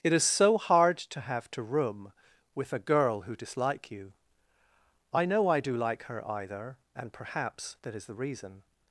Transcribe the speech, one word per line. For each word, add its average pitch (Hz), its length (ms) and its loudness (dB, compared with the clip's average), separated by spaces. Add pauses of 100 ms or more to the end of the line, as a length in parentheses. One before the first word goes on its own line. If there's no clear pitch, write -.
It 165 100 4
is 165 100 4
so 208 340 6
hard 175 400 6
to - 240 -12
have 117 300 -6
to 131 100 -6
room 107 500 -2 (440)
with 135 180 -4
a 127 60 -4
girl 127 420 2
who 107 140 -10
dislike - 560 -4
you. 98 220 -14 (1000)
I 170 120 2
know 196 220 2
I 160 120 4
do 135 160 -2
like 117 280 -2
her 113 240 -10
either, 104 500 -8 (180)
and 123 180 -12
perhaps - 720 -8
that 117 100 -8
is 107 120 -12
the 110 100 -14
reason. 104 480 -10 (260)